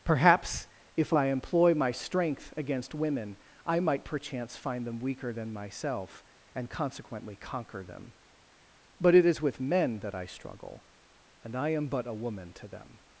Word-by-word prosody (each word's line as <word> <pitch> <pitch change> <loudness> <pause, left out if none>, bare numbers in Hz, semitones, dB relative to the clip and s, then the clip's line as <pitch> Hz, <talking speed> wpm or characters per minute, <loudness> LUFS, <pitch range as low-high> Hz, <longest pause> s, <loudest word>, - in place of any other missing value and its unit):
Perhaps - - +5 0.3
if 160 0 +1
I 145 -3 +5
employ 170 +6 +4
my 135 -6 +2
strength 160 +3 -2
against 140 -2 -4
women 140 -10 -2 0.3
I 165 0 +2
might 155 -6 0
perchance 135 -5 -6
find 125 -3 -5
them 115 -1 -6
weaker 130 -1 -4
than 110 -1 -7
myself, 100 -1 -7 0.3
and 125 -2 -6
consequently 125 -8 -7
conquer 110 -2 -9
them; 90 -1 -16 0.9
but 175 0 +7
it 180 -1 +11
is 170 -3 +4
with 145 -4 0
men 130 -4 +1
that 100 -1 -7
I 90 0 -6
struggle, 90 - -14 0.6
and 115 +2 -10
I 140 +4 -1
am 150 -2 0
but 130 -3 -3
a 120 - -5
woman 105 -6 -7
to - - -15
them. - - -17
130 Hz, 165 wpm, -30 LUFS, 115-155 Hz, 0.9 s, it